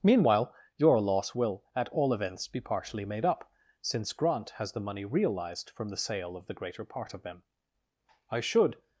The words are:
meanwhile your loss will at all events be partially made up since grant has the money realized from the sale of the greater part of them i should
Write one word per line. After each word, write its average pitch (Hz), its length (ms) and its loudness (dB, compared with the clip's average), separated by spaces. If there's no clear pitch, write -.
meanwhile 151 520 6
your 143 220 8
loss 98 360 0
will 113 300 -2
at 123 140 -2
all 143 220 0
events 98 360 -4
be - 120 -8
partially 101 460 -6
made 104 180 -4
up - 280 -2
since 107 300 -4
grant 147 380 -2
has 107 200 -8
the - 80 -6
money 101 260 -6
realized 101 640 -2
from 107 200 -8
the 98 80 -8
sale 90 380 -6
of 90 120 -14
the 98 80 -8
greater 95 300 -10
part - 280 -10
of 95 80 -14
them 90 220 -14
i 117 80 -2
should 190 420 2